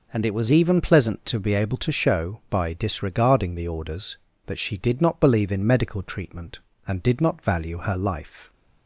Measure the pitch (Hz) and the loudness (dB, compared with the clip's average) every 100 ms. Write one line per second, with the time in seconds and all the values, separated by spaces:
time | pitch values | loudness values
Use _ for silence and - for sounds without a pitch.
0 | _ 117 110 104 110 156 165 180 - 160 | _ -4 -2 -2 2 4 4 0 6 6
1 | 113 - - 113 101 101 107 123 - - | 6 -2 -4 -2 0 0 0 -2 -2 0
2 | 143 92 82 110 _ 101 85 85 107 - | 2 2 -2 -10 _ -2 -2 -4 -2 -2
3 | 98 90 120 131 92 85 85 80 78 76 | -2 0 2 2 0 -4 -6 -6 -8 -8
4 | - - _ _ - - - 98 117 127 | -10 -12 _ _ -10 -6 -4 -2 -2 2
5 | 165 - 147 113 98 98 104 123 113 101 | 0 4 4 4 2 0 2 2 0 -6
6 | - - 87 87 85 - _ _ - 95 | -8 -10 -10 -12 -14 -16 _ _ -6 -2
7 | 120 127 160 165 - 87 80 85 107 92 | 0 2 0 0 -2 -2 -4 -6 -4 -2
8 | 98 78 76 - - _ _ _ | -2 -4 -10 -20 -20 _ _ _